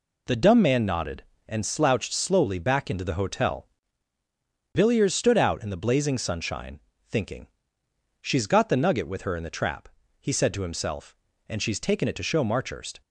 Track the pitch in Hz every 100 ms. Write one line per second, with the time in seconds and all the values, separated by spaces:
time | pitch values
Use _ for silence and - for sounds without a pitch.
0 | _ _ - 120 185 240 170 127 104 85
1 | 80 67 - _ - 110 101 - 147 127
2 | - - - 190 120 92 85 135 - 95
3 | 92 87 95 - 117 64 _ _ _ _
4 | _ _ _ _ _ _ _ - 214 233
5 | 196 - 233 220 117 85 101 92 110 135
6 | 147 127 - 87 - 65 64 71 _ _
7 | _ 117 90 62 - _ _ _ _ _
8 | _ _ - 135 104 202 220 131 165 131
9 | 78 95 101 85 82 - 101 69 - _
10 | _ _ - 135 127 98 90 80 87 73
11 | - _ _ _ _ 107 - 101 - 208
12 | 127 - - 160 113 120 - 65 - -
13 | _